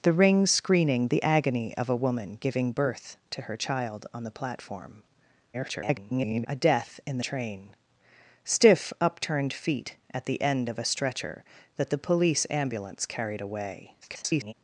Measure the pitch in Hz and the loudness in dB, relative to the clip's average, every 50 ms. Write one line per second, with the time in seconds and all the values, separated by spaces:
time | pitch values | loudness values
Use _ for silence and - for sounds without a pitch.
0 | - 175 165 170 196 196 190 196 196 185 - - - - 190 175 165 147 131 120 | 4 4 6 6 6 6 8 6 4 4 2 0 2 4 4 4 6 4 4 2
1 | 123 120 147 - - 156 156 156 143 139 127 120 113 110 - - 123 123 123 120 | 2 2 2 2 4 4 4 4 4 2 0 0 -4 -4 -4 -4 -2 0 0 0
2 | 131 131 123 120 104 92 101 113 - 135 - 131 127 123 117 - 143 135 113 - | 0 0 0 -2 -4 -8 -10 -4 -4 -2 0 0 -2 0 0 0 -2 -2 -2 -6
3 | - - - _ _ _ - - 120 - 107 - - - 135 131 123 113 107 104 | -12 -18 -20 _ _ _ -12 -10 -8 -10 -8 -8 -4 -4 -2 -2 -4 -4 -6 -10
4 | - - - 120 117 110 - - 135 127 123 - - - 101 92 76 - - 110 | -14 -12 -12 -10 -10 -10 -10 -8 -8 -8 -8 -10 -10 -12 -12 -12 -12 -16 -20 -20
5 | _ _ _ _ _ _ _ _ _ _ - 127 131 - - - 80 110 147 - | _ _ _ _ _ _ _ _ _ _ -8 -8 -8 -6 -8 -6 -2 -2 -2 -2
6 | 98 107 127 131 131 107 113 117 117 - 143 127 - 160 143 120 - - - - | -2 -4 -2 -2 0 0 -2 -2 -2 -4 -4 2 2 4 4 2 0 -6 -18 -14
7 | _ - 135 123 120 - - 131 120 110 101 95 98 101 - _ _ _ _ _ | _ -6 -4 -4 -4 -4 -4 -4 -4 -6 -8 -10 -14 -20 -20 _ _ _ _ _
8 | _ _ _ - _ _ _ _ _ - - - - 226 185 - - - - _ | _ _ _ -20 _ _ _ _ _ -6 2 8 10 10 10 8 4 -10 -4 _
9 | 170 170 - - - - 156 143 139 135 - - - 175 151 117 - - - _ | 0 0 0 -2 -6 -2 -2 -2 -2 -2 -4 -4 -2 -2 -2 -2 -4 -10 -16 _
10 | _ _ - 127 _ - 131 - - 143 139 131 123 117 110 117 117 - - - | _ _ -10 -8 _ -4 -4 0 0 0 0 0 -2 -2 -4 -4 -4 -4 -2 -2
11 | 143 131 127 - - - - - - _ - - - _ _ - 139 - 147 139 | -2 -2 -2 -4 -8 -8 -10 -12 -18 _ -20 -20 -20 _ _ -4 -2 -2 -2 -4
12 | - - 175 170 175 175 147 - - - 135 147 139 131 120 104 98 98 - - | 0 0 2 4 4 2 2 0 -2 -2 -2 -2 -2 -2 -4 -6 -6 -8 -8 -10
13 | - - - - 113 107 107 101 101 98 104 104 101 98 92 - - - _ _ | -10 -8 -6 -6 -6 -4 -4 -6 -6 -6 -6 -6 -6 -6 -8 -12 -16 -20 _ _
14 | - - - - - - 165 143 107 104 110 _ | -18 -16 -16 -10 -4 -2 -2 -2 -2 -6 -14 _